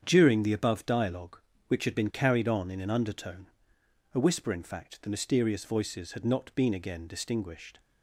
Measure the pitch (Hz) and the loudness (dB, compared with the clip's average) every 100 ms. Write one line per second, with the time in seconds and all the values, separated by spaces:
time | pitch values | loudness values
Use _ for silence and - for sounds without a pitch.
0 | - 170 156 110 104 107 120 110 - 120 | 6 8 8 6 2 2 2 0 0 0
1 | 101 90 87 - _ _ _ 127 127 113 | 0 -4 -12 -18 _ _ _ -2 0 0
2 | 104 - 135 123 113 107 92 95 95 117 | -2 2 2 4 2 0 -2 -6 -2 -2
3 | 107 98 98 87 87 _ _ _ _ _ | -2 -6 -12 -14 -20 _ _ _ _ _
4 | _ 135 156 170 - 90 - 92 - - | _ 0 0 0 -4 -6 -6 -12 -12 -12
5 | 104 104 - 131 113 101 - 113 104 - | -8 -6 0 2 2 -2 -2 -2 -2 -8
6 | 87 - 110 127 - - 127 95 95 85 | -12 -6 -2 -2 -2 0 0 0 -6 -10
7 | 82 - - 117 90 82 - - _ _ | -10 -10 -6 -6 -6 -14 -18 -20 _ _